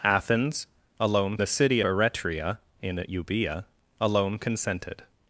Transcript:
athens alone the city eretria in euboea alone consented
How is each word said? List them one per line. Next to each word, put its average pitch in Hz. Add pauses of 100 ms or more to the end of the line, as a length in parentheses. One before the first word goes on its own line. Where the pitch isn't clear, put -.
athens 113 (320)
alone 104
the 101
city 131
eretria 95 (240)
in 92
euboea 90 (360)
alone 104
consented - (260)